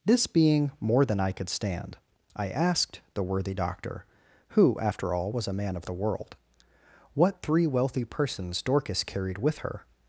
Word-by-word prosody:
This 235 +3 +6
being 150 -3 +4
more 125 +5 +4
than 105 -6 -1
I 95 0 +1
could 95 -1 -7
stand, 95 +1 -4 0.4
I 100 -2 -3
asked 170 - +1
the 100 - -2
worthy 95 +1 -2
doctor 90 -1 -5 0.4
who, - - +6
after - - -1
all, 90 +3 -2
was 110 -1 -3
a 95 - -3
man 100 -2 -3
of 85 - -9
the 90 - -6
world 100 +3 -4 0.8
what 180 +6 +3
three 165 +1 +3
wealthy 130 -2 0
persons 95 - -3
Dorcas 130 -8 +1
carried 95 -1 -5
with 150 +7 0
her. - - -8
105 Hz, 175 wpm, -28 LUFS, 95-145 Hz, 0.8 s, This